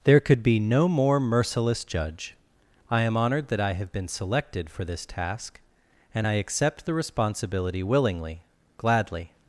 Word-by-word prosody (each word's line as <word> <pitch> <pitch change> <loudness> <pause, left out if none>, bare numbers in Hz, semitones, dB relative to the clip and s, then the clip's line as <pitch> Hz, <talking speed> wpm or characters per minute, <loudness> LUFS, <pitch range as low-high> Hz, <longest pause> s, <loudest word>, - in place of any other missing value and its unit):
There 145 +1 +9
could 140 -3 +4
be 115 -1 +4
no 125 +10 +4
more 140 -4 +4
merciless 120 -2 +1
judge. 80 -1 -6 0.5
I 115 -1 +3
am 115 0 +1
honored 135 +6 +1
that 115 - -1
I 100 -1 0
have 95 0 -7
been 95 -3 -6
selected 100 - -3
for 85 - -8
this 90 -1 -7
task, - - -7 0.6
and 110 -1 0
I 105 - +1
accept 145 +9 -1
the 165 - -1
responsibility 95 - -2
willingly, 90 - 0 0.4
gladly. 100 -8 0
115 Hz, 160 wpm, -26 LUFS, 95-130 Hz, 0.6 s, There